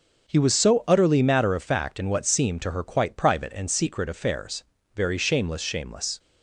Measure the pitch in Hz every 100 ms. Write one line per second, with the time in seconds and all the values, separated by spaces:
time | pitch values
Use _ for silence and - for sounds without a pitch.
0 | _ _ _ 151 139 - 208 240 - 185
1 | 175 147 131 135 107 90 - 123 71 -
2 | 95 101 - - 120 85 92 87 - -
3 | 113 - 151 85 71 - 95 - 160 -
4 | 85 85 117 69 52 - _ _ _ -
5 | 92 92 - 151 90 78 - 82 65 52
6 | - - _ _